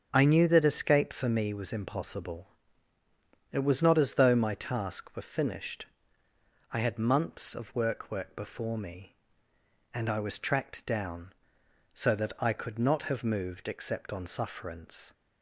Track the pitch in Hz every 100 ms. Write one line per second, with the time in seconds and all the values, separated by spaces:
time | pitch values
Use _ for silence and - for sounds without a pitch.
0 | _ 135 139 160 170 165 151 - - 147
1 | 143 - 123 113 104 104 95 110 95 101
2 | - 101 87 85 - _ _ _ _ _
3 | _ _ _ _ _ 143 139 135 165 160
4 | 139 - 127 120 110 101 - 123 98 -
5 | - - - - 143 90 - - - _
6 | _ _ _ _ _ _ _ 117 117 110
7 | 117 139 165 - - - 110 117 113 107
8 | - 98 90 - 107 - 113 113 95 90
9 | 95 _ _ _ _ _ _ _ _ 117
10 | 110 107 104 - - 139 - - - 110
11 | 92 85 90 _ _ _ _ _ _ -
12 | 127 107 107 - 117 113 - 110 123 151
13 | - 131 117 107 92 90 - - - 113
14 | - 98 90 - 110 - 90 85 - -
15 | - _ _ _